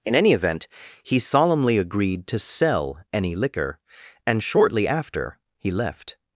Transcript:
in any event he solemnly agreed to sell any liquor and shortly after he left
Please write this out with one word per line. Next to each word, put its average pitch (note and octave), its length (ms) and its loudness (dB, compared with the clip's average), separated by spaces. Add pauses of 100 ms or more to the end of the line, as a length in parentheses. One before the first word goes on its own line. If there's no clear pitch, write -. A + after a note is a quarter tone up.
in A2+ 100 0
any F3+ 180 6
event E2+ 340 0 (360)
he B2+ 160 0
solemnly C#3 580 2
agreed F#2 500 -2
to A2+ 120 -4
sell D#2+ 600 0 (140)
any F#2 220 -2
liquor E2+ 440 -4 (460)
and A2+ 160 0
shortly A2+ 460 2
after F2 500 -6 (200)
he - 140 -4
left - 460 -6 (180)